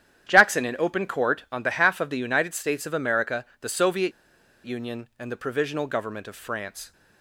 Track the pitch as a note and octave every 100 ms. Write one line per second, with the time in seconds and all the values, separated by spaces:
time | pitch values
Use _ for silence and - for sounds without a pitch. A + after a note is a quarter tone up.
0 | _ _ - F#3 G#3 D#3+ B2 B2 E3+ F#3
1 | G3 D3+ A#2+ C#3 - B2+ B2 C#3+ F3+ F#3
2 | D3 C3+ A#2+ C3 E3+ - D3+ C#3+ D#3 D#3
3 | B2+ A2+ A2+ A#2+ - _ A#2+ - F#3 F#3
4 | F#3 - _ _ _ _ A#2+ A#2+ A#2+ A#2
5 | A2+ _ A#2+ A#2+ C#3 B2+ D3 D3+ D3 A#2+
6 | G#2+ G#2+ G2+ G2 - A2+ G2 - - _
7 | _ _